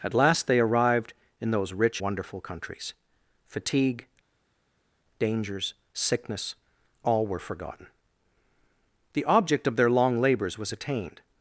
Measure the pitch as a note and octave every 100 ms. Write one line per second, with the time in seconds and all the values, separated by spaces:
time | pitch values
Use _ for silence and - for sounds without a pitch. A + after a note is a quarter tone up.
0 | G2+ A#2 C#3+ E3 - B2 A2+ A#2 A#2+ A#2+
1 | A2+ - _ _ A2+ A2 F#2 F#2 A2+ -
2 | G2 F#2+ - G2 - F2+ - - - -
3 | _ _ _ _ _ - - C#3 C3 A#2+
4 | - _ _ _ _ _ _ _ _ _
5 | _ _ A2 A2+ G#2 G2 - _ _ -
6 | - A#2+ - G2+ - - _ _ _ _
7 | - A2 G#2+ F2 - E2+ D2+ - - _
8 | _ _ _ _ _ _ _ _ _ _
9 | _ D3 C#3+ G3+ F3 C#3+ C3+ A#2 A#2+ B2
10 | B2+ A#2+ C3 A#2+ F#2+ - G#2 A2 - C3
11 | E2 - _ _